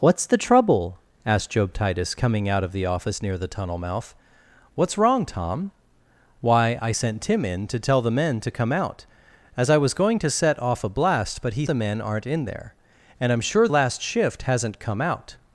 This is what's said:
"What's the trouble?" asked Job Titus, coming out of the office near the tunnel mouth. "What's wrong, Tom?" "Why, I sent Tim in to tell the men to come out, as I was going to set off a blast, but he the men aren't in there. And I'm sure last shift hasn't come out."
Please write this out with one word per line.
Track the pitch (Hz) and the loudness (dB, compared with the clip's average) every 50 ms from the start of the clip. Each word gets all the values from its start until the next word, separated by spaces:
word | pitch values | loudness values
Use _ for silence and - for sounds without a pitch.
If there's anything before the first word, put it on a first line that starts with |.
"What's | 135 160 185 - - | 6 4 4 4 2
the | - 247 233 | 0 0 0
trouble?" | - - 240 254 240 208 139 98 87 85 92 - _ _ _ _ _ | 4 4 4 4 6 4 2 2 2 -4 -8 -14 _ _ _ _ _
asked | 117 107 98 - - | 0 0 0 0 0
Job | - 113 101 92 - | 0 0 0 0 0
Titus, | - 107 98 90 90 90 - - | -2 0 0 0 0 -2 -4 -2
coming | - - 120 113 107 101 98 | -2 0 0 0 0 0 0
out | 98 98 92 | 0 0 -2
of | 87 | -2
the | 95 98 92 | -4 -2 -2
office | 90 90 90 - 107 98 - | 0 -2 -2 -2 -4 -6 -4
near | - 98 95 | -4 -4 -4
the | 85 92 | -4 -6
tunnel | 90 - - 98 87 87 | -6 -6 -6 -6 -6 -6
mouth. | 87 87 87 90 110 - - - - _ _ _ _ _ _ _ _ _ _ _ | -6 -6 -4 -4 -6 -6 -10 -20 -20 _ _ _ _ _ _ _ _ _ _ _
"What's | - 175 - - | -2 -2 -2 0
wrong, | 202 214 240 262 254 - | 2 2 2 2 2 -2
Tom?" | - - 98 85 82 95 139 190 196 _ _ _ _ _ _ _ _ _ _ _ _ _ _ | -4 -4 -6 -4 -4 -4 -4 -6 -8 _ _ _ _ _ _ _ _ _ _ _ _ _ _
"Why, | 120 117 117 117 117 113 120 - | 2 4 4 4 4 2 0 -2
I | 113 113 | -4 -4
sent | 110 - - 117 107 110 | -2 -2 -2 -4 -4 -4
Tim | - - 214 220 143 | -2 -2 0 0 0
in | 95 90 90 104 | -2 -2 -4 -4
to | - - 117 | -4 -6 -4
tell | - - 135 131 | 0 2 2 2
the | 117 117 | 2 2
men | 113 135 160 165 123 110 | 0 2 0 0 0 -2
to | - 117 | -4 -6
come | - - 117 113 | -4 -2 -2 0
out, | 139 185 175 101 - - - _ _ _ _ _ - _ _ _ - | 0 -2 -2 -4 -8 -12 -20 _ _ _ _ _ -20 _ _ _ -2
as | 123 127 123 | 0 4 4
I | 151 | 4
was | 151 143 127 | 4 4 2
going | - - 185 214 233 - | 2 2 2 2 2 0
to | - 147 | 0 -2
set | - - 175 156 147 - | 0 2 2 2 2 0
off | 123 123 123 - - | 0 -2 -2 -2 -2
a | 101 | -4
blast, | 101 131 151 190 175 120 101 - - - | -2 0 2 2 2 0 0 -4 -6 -6
but | - 123 107 | -6 -4 -4
he | 131 151 | -2 -2
the | 139 151 | -2 0
men | 120 107 104 104 113 | 0 0 -2 -2 -2
aren't | 101 107 107 107 - | -4 -4 -4 -4 -2
in | 120 151 165 135 | -2 -4 -2 -4
there. | 98 - - - 113 _ _ _ _ _ _ _ _ - _ | -4 -8 -10 -14 -16 _ _ _ _ _ _ _ _ -8 _
And | 127 120 | 0 0
I'm | 120 117 | 0 0
sure | - - - 214 233 220 | 0 2 4 4 4 6
last | 147 147 135 123 - - | 4 4 2 2 -2 -4
shift | - - - 233 214 139 - - | -8 -4 0 0 0 0 -2 -4
hasn't | - - 127 120 120 110 101 _ | -2 0 0 0 0 -4 -6 _
come | - 117 104 101 | -6 -6 -4 -2
out." | 143 175 139 - - - - - _ _ | -2 -4 -4 -6 -8 -20 -20 -20 _ _